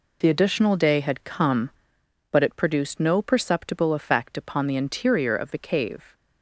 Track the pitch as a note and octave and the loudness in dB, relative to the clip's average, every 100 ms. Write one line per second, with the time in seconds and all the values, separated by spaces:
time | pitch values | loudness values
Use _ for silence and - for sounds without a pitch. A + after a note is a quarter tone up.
0 | _ _ E3+ D3+ G3 - G#3+ F#3+ D#3 D3 | _ _ 2 4 2 2 2 4 2 2
1 | C#3+ C3+ - - D3+ B2 B2+ _ _ _ | -2 -6 -8 0 2 2 -2 _ _ _
2 | _ _ _ D3 C#3 - E3 D3+ C#3+ - | _ _ _ 2 2 0 -2 -2 -4 -2
3 | D#3+ F#3+ - B3+ - F3 - E3+ D#3+ D3+ | 0 0 0 -2 0 -4 -2 -2 0 -2
4 | - A#2+ - - - C#3+ C#3 C3+ C#3 - | 0 -2 -2 -12 -6 -4 -2 -2 -4 -2
5 | B3+ G#3+ B2+ G#2+ - D#3+ - D#3+ A#2+ - | 0 0 0 -2 -4 -10 -4 -2 -2 -8
6 | - _ _ _ | -18 _ _ _